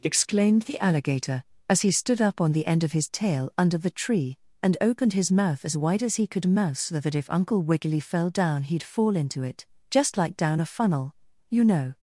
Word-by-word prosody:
exclaimed 210 +6 +4
the 280 - -8
alligator, 140 -7 -1 0.3
as 195 -3 +5
he 200 - +3
stood 235 +8 +2
up 200 -4 +1
on 160 -3 +3
the 155 0 0
end 165 0 +1
of 160 - -1
his 155 -2 0
tail 145 -11 -2
under 175 -1 +3
the 180 +2 -2
tree, 155 - -2 0.3
and 185 -3 +3
opened 235 +1 +2
his 190 -1 +1
mouth 185 -8 +1
as 155 0 -2
wide 165 +9 0
as 230 -3 0
he 215 -2 0
could 190 -2 -3
mouse 185 -8 +1
so 160 -3 -2
that 150 +1 -3
if 145 -2 -3
Uncle 185 +4 +1
Wiggily 155 -1 0
fell 170 +4 -2
down 170 -6 0
he'd 160 +2 -4
fall 220 -2 0
into 140 -4 -3
it, 130 0 -9 0.2
just 275 -3 +2
like 175 0 -1
down 160 -2 0
a 165 - 0
funnel, 155 - -2 0.4
you 235 -1 +3
know. 155 - +2
170 Hz, 215 wpm, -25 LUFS, 150-205 Hz, 0.4 s, as